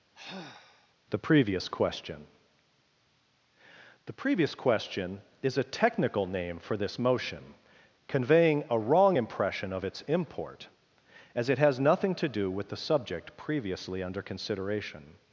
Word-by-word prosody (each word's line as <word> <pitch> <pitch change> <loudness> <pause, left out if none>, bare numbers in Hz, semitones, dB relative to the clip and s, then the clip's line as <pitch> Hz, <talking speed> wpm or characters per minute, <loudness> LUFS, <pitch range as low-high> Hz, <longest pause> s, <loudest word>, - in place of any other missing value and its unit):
The - - -1
Previous 105 - +3
Question 75 -3 -3 1.8
The - - -12
Previous - - +1
Question 95 +2 -1 0.2
is 135 0 -1
a 135 - +3
technical 220 - +1
name 90 -2 -5
for 85 +6 -4
this 100 +2 -5
motion, 125 -1 -1 0.5
conveying 150 +3 +5
a 115 -1 +2
wrong 180 - +6
impression 105 -3 -1
of 95 +1 -5
its 95 - -6
import, 165 +3 -4 0.7
as 120 +3 -1
it 140 - +3
has 145 -3 +5
nothing 180 +7 +4
to 170 0 -1
do 105 -7 -2
with 100 +2 -6
the - - -7
subject - - -2
previously 95 -10 -5
under 95 +2 -6
consideration. 95 -6 -6
110 Hz, 125 wpm, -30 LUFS, 95-145 Hz, 1.8 s, wrong